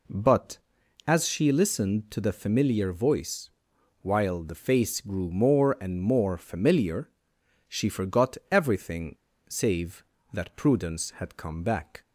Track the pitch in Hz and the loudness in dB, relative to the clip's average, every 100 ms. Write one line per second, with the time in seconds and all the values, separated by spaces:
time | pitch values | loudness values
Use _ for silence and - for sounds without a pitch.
0 | - 98 120 120 - - _ _ _ _ | -8 0 4 4 2 -20 _ _ _ _
1 | - 165 - - 151 139 208 - 98 104 | 0 0 0 0 2 2 0 0 0 0
2 | - - 104 - 101 113 143 107 95 87 | -4 -4 -4 -2 0 2 2 2 -2 0
3 | 127 110 82 - - _ _ _ _ _ | 0 0 -4 -12 -14 _ _ _ _ _
4 | 90 104 98 87 80 85 - 131 107 - | -2 0 2 -2 -8 -8 0 2 2 -4
5 | 104 95 90 90 123 143 139 - 92 90 | -6 -4 -2 2 4 4 4 0 -4 -2
6 | 98 131 98 87 - 85 117 175 90 90 | 0 2 0 -4 -8 0 2 4 0 -4
7 | 160 _ _ _ _ _ _ - 107 - | -8 _ _ _ _ _ _ -4 -4 -2
8 | 95 120 127 - _ 196 143 98 - 85 | 0 2 2 -2 _ 0 2 -2 -4 -8
9 | 80 - _ _ _ - 117 85 87 - | -8 -12 _ _ _ -2 0 0 -4 -10
10 | _ _ _ - 82 - 147 113 85 82 | _ _ _ -10 -10 0 2 2 -2 -6
11 | - - 90 - 82 80 85 101 - - | -10 -10 -12 -10 -10 -4 -2 -2 -6 -20
12 | _ | _